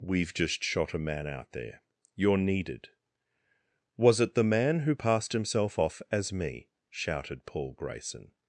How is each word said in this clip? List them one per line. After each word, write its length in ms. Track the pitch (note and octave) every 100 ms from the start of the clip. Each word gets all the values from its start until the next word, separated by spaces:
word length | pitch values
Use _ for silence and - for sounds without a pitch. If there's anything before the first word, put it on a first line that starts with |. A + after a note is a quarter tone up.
"We've 300 | F2+ F#2 E2+
just 300 | - E2 -
shot 320 | - F2+ D#2
a 40 | E2
man 280 | D#2 D2+ D2
out 240 | C2+ -
there. 320 | - A#1 - _ _ _
You're 240 | - G2+ G2
needed." 500 | F#2+ F#2+ E2+ A#1+ - _ _ _ _ _ _ _ _ _ _ -
"Was 220 | A#2+ A2
it 140 | A#2+
the 100 | -
man 360 | A2 G#2+ C3 E3
who 160 | D3
passed 400 | D3 A2+ A2+ -
himself 440 | A2+ G#2 A2+ G#2 -
off 240 | D#2+ - -
as 220 | G#2 G2
me?" 380 | F#2+ D#2 A#1+ - _ _
shouted 560 | - - D2 - C2+ -
Paul 280 | D#2+ C2+
Grayson. 580 | B1+ C#2 A1+ - A1+ G1+ _